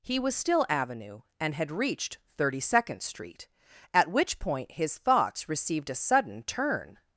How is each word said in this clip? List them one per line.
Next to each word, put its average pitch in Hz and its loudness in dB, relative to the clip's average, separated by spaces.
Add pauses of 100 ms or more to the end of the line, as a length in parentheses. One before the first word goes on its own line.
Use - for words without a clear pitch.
He 254 -2
was 262 0
still 330 2
Avenue, 117 -4 (180)
and 156 -2
had 147 -2
reached - -4 (100)
Thirty 135 -2
second 233 2
Street, - -14 (460)
at 175 6
which 285 2
point 135 -4
his 160 -2
thoughts - 2
received 156 -2
a 127 -6
sudden 139 0
turn. 185 -4 (160)